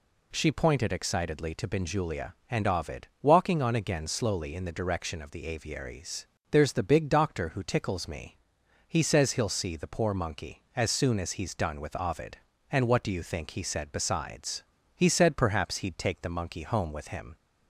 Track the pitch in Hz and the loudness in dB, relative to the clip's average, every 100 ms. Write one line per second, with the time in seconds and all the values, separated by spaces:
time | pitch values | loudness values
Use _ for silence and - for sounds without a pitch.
0 | _ _ _ - 160 - 165 139 101 90 | _ _ _ 0 0 4 2 4 0 -2
1 | - 95 85 78 82 80 98 101 85 101 | -2 -2 -2 -4 -6 -4 -4 -2 -2 -2
2 | 85 73 76 - _ 117 101 87 78 64 | -2 -4 -8 -12 _ 0 2 0 -2 -10
3 | - _ 135 175 - 165 123 117 98 85 | -14 _ 6 6 6 0 2 0 -2 -4
4 | 78 - 117 95 76 85 90 82 90 85 | -4 -2 0 0 -4 -6 -6 -4 -2 -2
5 | - 80 76 - 73 80 80 71 65 60 | -4 -8 -10 -10 -8 -8 -8 -10 -10 -12
6 | - - - _ _ 151 143 - 104 151 | -10 -12 -12 _ _ 4 6 2 4 4
7 | 147 151 156 - 82 101 - 156 - 92 | 6 2 2 -2 -4 -4 -4 -4 -2 -6
8 | - 71 - _ _ _ _ _ _ 165 | -6 -10 -12 _ _ _ _ _ _ 2
9 | 151 151 139 - 101 - 95 80 - - | 6 6 6 2 0 -2 -4 -6 -8 -2
10 | 107 98 82 76 - - _ - 117 - | 0 0 -4 -6 -12 -14 _ -2 0 2
11 | 135 107 85 - 87 - 87 73 73 - | 2 2 -2 -4 -6 -2 -4 -2 -6 -4
12 | 87 85 - - _ _ _ 139 117 123 | -2 -4 -8 -14 _ _ _ 0 4 2
13 | 113 90 - 90 78 - 90 85 73 85 | 2 -4 -4 -6 -4 -6 -4 -4 -4 -4
14 | - 87 69 - - - _ _ _ _ | 0 -2 -4 -10 -10 -10 _ _ _ _
15 | 175 - 170 - 117 101 87 - 101 - | 4 6 4 6 2 4 0 -2 -6 -2
16 | 104 92 90 87 82 85 76 113 82 76 | -2 -2 -4 -4 -6 -8 -2 -2 0 -6
17 | - 87 57 - _ _ | -8 -10 -10 -18 _ _